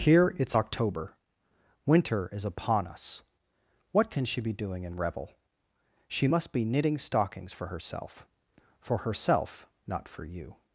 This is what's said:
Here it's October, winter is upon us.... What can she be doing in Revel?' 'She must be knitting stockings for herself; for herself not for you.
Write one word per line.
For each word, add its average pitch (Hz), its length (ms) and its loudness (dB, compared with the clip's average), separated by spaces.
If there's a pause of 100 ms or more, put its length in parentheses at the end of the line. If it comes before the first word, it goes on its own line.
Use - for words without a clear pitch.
Here 170 380 6
it's - 180 2
October, 104 600 0 (680)
winter 139 460 4
is 101 140 -6
upon 101 420 0
us.... - 380 -8 (680)
What 220 220 2
can 135 120 -2
she - 160 -2
be 113 120 -4
doing 95 320 -6
in 87 100 -8
Revel?' 85 380 -4 (760)
'She - 200 0
must 160 260 2
be 117 140 0
knitting 147 320 0
stockings 98 560 -2
for 90 140 -8
herself; - 580 -8 (520)
for 117 200 -2
herself - 720 0 (180)
not - 180 -4
for - 200 -12
you. 85 300 -12 (180)